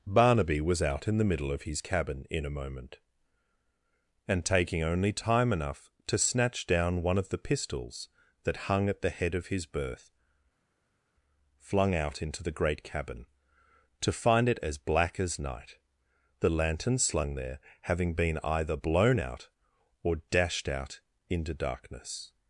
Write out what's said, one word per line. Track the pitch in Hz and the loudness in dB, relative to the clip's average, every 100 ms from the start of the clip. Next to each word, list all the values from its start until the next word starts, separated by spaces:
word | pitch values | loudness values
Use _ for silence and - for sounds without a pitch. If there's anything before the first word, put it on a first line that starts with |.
| - | 4
Barnaby | 101 120 117 85 76 | 6 8 6 4 2
was | 78 82 | 2 2
out | 76 69 - | 2 0 0
in | 107 | 2
the | |
middle | 107 80 69 | 2 2 -2
of | 71 | -4
his | - 73 | -4 -8
cabin | - 90 76 69 - | -2 -2 -2 -6 -4
in | 82 | -4
a | 73 | -4
moment, | 71 67 65 62 - _ _ _ _ _ _ _ _ _ _ _ _ - | -6 -6 -10 -14 -20 _ _ _ _ _ _ _ _ _ _ _ _ -2
and | 92 | -2
taking | - 95 87 85 | 4 2 2 0
only | 80 87 101 | 0 2 0
time | 98 - 117 123 | 0 0 2 2
enough | 92 71 - - _ - | 0 -2 -8 -16 _ -4
to | 104 | -2
snatch | - 123 120 - - | 0 2 0 -2 0
down | 87 87 90 | 2 2 2
one | 85 95 | 2 0
of | 92 | 0
the | 90 | -6
pistols | - 87 - 69 60 - - _ _ _ | -2 -4 -2 -8 -8 -14 -18 _ _ _
that | - 80 - | -6 -4 -2
hung | 98 101 | 0 0
at | 98 | 0
the | 95 | -4
head | - 87 | -2 -2
of | 90 - | -2 -4
his | 98 80 | -6 -4
berth, | 78 65 62 - _ _ _ _ _ _ _ _ _ _ _ _ _ _ _ | -6 -6 -8 -16 _ _ _ _ _ _ _ _ _ _ _ _ _ _ _
flung | - 98 98 | 0 2 4
out | 87 73 - | 2 0 -4
into | 80 - | -6 -4
the | 85 | -6
great | 80 80 73 | 0 0 0
cabin, | - 80 - 60 - _ _ _ _ _ _ _ | -6 -8 -8 -12 -16 _ _ _ _ _ _ _
to | - | -4
find | - 117 117 120 | 0 4 4 4
it | 117 | 0
as | 78 76 | -2 -4
black | - 78 85 - | 2 2 2 0
as | 90 - | -4 -4
night, | 69 58 - - _ _ _ _ _ _ | -6 -8 -16 -20 _ _ _ _ _ _
the | 87 | 2
lantern | 80 80 80 - 127 | 2 2 0 -2 0
slung | - 80 73 | 0 0 -2
there | 69 64 65 - - | -4 -8 -10 -16 -12
having | - 87 87 | -4 0 0
been | 82 85 78 | 0 0 0
either | - 80 80 | -2 -2 -2
blown | 76 82 82 117 120 | -2 2 4 4 2
out | 65 60 - _ _ _ _ _ | -2 -10 -16 _ _ _ _ _
or | 85 80 _ | -2 -2 _
dashed | 90 85 - - | 2 2 -2 -4
out | 67 67 - _ _ _ | -6 -8 -14 _ _ _
into | 87 80 | -2 -2
darkness. | 73 69 64 - 62 - - - _ | -4 -4 -6 -10 -16 -12 -14 -14 _